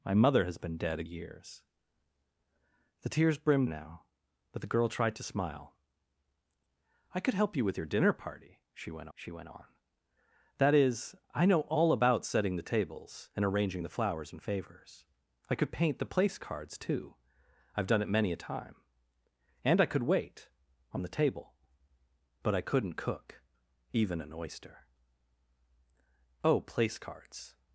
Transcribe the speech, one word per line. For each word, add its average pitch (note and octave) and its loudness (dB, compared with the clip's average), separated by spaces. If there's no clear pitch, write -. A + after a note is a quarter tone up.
"My G2 0
mother A2+ 6
has F2 -6
been E2 -6
dead D#2+ -2
a E2 -4
years." E2+ -12
The - -6
tears D#3+ 4
brimmed C#3 4
now, D#2+ -8
but - -8
the - -10
girl A#2 2
tried A2+ 0
to - -12
smile. D#2+ -8
"I F#3 -2
could A#3 0
help G3+ 0
you B2+ 2
with G2 0
your E2 -4
dinner A2+ 2
party," - -12
she - -12
went D#2 -10
she - -12
went E2 -12
on. - -16
"That C#3+ 4
is, C3+ 4
I E3+ 2
know F3+ 6
all D#3 4
about A#2+ 4
setting G2+ 0
the E2+ -2
tables D#2+ -4
and G#2 2
arranging F#2+ 0
the E2 -6
flowers F2 -4
and D#2 -14
favors. - -8
I C#3 0
could - -2
paint D#3+ -2
the A#2+ 0
place G3 0
cards, - -10
too - -6
I've F#2+ -2
done G#2+ 4
it F#2 -2
many G2+ 2
a E2 -4
time. - -10
And F3 4
I D#3+ 6
could B2+ -2
wait C#3+ -2
on F#2+ -4
the F2 -6
table. G#2+ -2
But G2+ 2
I F#2 0
couldn't G#2 -2
cook - -8
even F#2 0
an D2+ -12
oyster." - -12
"Oh, D3 4
place - -2
cards!" - -16